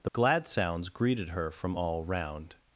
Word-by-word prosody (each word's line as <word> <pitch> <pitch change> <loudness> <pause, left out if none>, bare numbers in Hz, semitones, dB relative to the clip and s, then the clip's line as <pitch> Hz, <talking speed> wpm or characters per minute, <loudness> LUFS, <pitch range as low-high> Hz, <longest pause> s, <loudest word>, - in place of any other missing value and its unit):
The - - -1
glad 155 +7 +4
sounds 85 -4 0
greeted 120 -1 +1
her 85 -2 -3
from 90 +4 -4
all 85 -2 -1
round. 80 -3 -5
90 Hz, 175 wpm, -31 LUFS, 80-100 Hz, -, glad